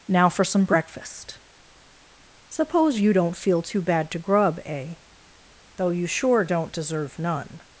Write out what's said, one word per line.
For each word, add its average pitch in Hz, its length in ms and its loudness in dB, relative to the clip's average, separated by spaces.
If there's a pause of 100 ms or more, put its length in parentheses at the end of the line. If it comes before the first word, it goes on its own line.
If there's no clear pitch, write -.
"Now 180 220 4
for 190 140 0
some 196 220 2
breakfast. - 720 -4 (1080)
Suppose 311 500 2
you 208 140 4
don't 175 220 2
feel 175 260 0
too 196 200 -4
bad 165 300 0
to 170 80 -8
grub, 190 460 2
eh? 147 300 -8 (800)
Though 185 120 0
you 175 160 -2
sure 240 380 2
don't 165 300 -2
deserve 151 440 -6
none." 160 440 -6 (180)